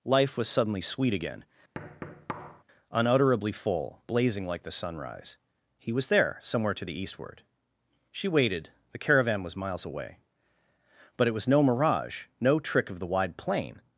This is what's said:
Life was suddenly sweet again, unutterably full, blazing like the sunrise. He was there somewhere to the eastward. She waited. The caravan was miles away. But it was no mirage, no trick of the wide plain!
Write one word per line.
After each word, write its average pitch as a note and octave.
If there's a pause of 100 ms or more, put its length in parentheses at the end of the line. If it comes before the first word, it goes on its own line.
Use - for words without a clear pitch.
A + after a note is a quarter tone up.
Life C3+
was A#2
suddenly G#2+
sweet B2+
again, D2+ (1400)
unutterably A#2+
full, E2
blazing A2+
like F2
the F2
sunrise. C#2 (420)
He -
was C3
there F#3+
somewhere A2
to F#2
the D#2+
eastward. - (680)
She -
waited. A#2 (220)
The -
caravan A#2
was E2
miles F#2+
away. C#2+ (1000)
But A#2
it A2+
was G#2+
no C#3+
mirage, A#2+ (140)
no C3+
trick -
of F2+
the F#2
wide F#2
plain! C3+ (160)